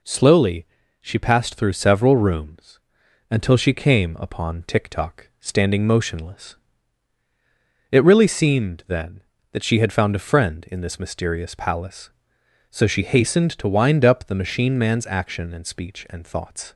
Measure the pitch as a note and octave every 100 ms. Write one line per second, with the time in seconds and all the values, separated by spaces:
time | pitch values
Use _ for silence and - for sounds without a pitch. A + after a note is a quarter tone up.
0 | - - C3 E3+ G#2+ E2+ - _ _ _
1 | - A2+ - A#2+ - - G#2+ F2 G2+ G2+
2 | B2 C3+ G2+ E2 D2+ D#2+ _ _ _ _
3 | _ _ _ A2 - B2+ - B2+ C#3+ A#2+
4 | F2 D#2+ E2 - E2 E2 - G#2+ - -
5 | E2+ - _ _ - - G2 G2+ G#2+ A2+
6 | - E2+ D#2+ G2 - - _ _ _ _
7 | _ _ _ _ _ _ _ _ _ C3
8 | D#3 G#3+ G#3 - D3+ C3+ G2+ F2 - F2
9 | D#2+ F#2 _ _ _ A2 - A2+ A2 -
10 | G#2 G2+ - D3 G2+ D#2+ - F2+ E2+ -
11 | F#2 - F2 E2 E2+ - - E2+ F2+ -
12 | - _ _ _ _ _ _ - G#2+ -
13 | F#2+ C3 A2 F3 E3+ - G#2 G2+ B2+ D#3
14 | B2 B2+ - G2 F2+ - B2+ C3 A2 A#2
15 | A#2 F#2+ F2+ - E2+ E2+ E2+ - F2+ -
16 | - F2 E2 E2 - - -